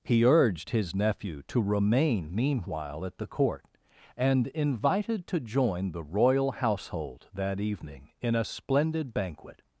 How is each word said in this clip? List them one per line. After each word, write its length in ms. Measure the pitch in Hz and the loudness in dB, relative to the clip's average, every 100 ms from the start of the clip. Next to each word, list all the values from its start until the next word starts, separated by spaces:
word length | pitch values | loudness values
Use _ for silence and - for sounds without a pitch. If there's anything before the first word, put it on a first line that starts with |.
He 220 | - 117 | 2 4
urged 460 | 117 160 123 85 - | 6 6 4 0 -2
his 240 | 117 92 | -2 0
nephew 480 | 95 104 101 98 73 | 0 0 0 -6 -8
to 180 | - 127 | -2 0
remain 720 | 101 104 101 120 156 110 78 | 2 2 4 4 2 0 -2
meanwhile 720 | 95 139 135 85 80 76 76 | -2 0 0 -2 -6 -6 -6
at 120 | 90 - | -8 -8
the 100 | 110 | -10
court, 380 | - 131 71 _ _ _ - - - | 0 0 0 _ _ _ -20 -20 -2
and 300 | 131 131 117 | 2 2 0
invited 800 | 160 147 117 139 190 208 220 - | 0 -2 2 2 0 -2 -4 -2
to 120 | 170 | -4
join 520 | 117 123 123 90 95 | 0 2 2 0 -2
the 120 | 85 | -4
royal 480 | 76 95 123 135 135 | -4 2 4 4 0
household 720 | - 120 101 - 82 73 64 - | 0 0 0 -4 -6 -6 -10 -12
that 260 | 92 98 98 | -6 -4 -2
evening 520 | 104 104 73 71 69 _ | -2 -4 -8 -14 -18 _
in 140 | 120 | 0
a 80 | 117 | 0
splendid 720 | 113 - - 135 160 160 139 | -2 -8 0 2 2 -2 -4
banquet. 480 | 110 92 78 76 - _ _ | -4 -4 -6 -16 -20 _ _